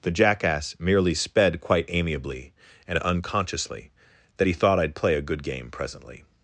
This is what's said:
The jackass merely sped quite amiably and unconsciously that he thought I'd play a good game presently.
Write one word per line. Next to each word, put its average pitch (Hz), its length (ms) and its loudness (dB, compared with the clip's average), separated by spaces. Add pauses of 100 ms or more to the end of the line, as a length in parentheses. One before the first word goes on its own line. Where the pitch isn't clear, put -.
The 90 100 -2
jackass 87 680 2
merely 90 340 4
sped 87 480 2
quite 85 280 2
amiably 71 640 -4 (340)
and 87 120 -2
unconsciously 87 920 -4 (460)
that 95 100 4
he 90 80 2
thought 95 260 4
I'd 78 160 0
play 87 200 2
a 73 60 -2
good 73 220 -6
game 65 260 -8
presently. - 540 -10 (200)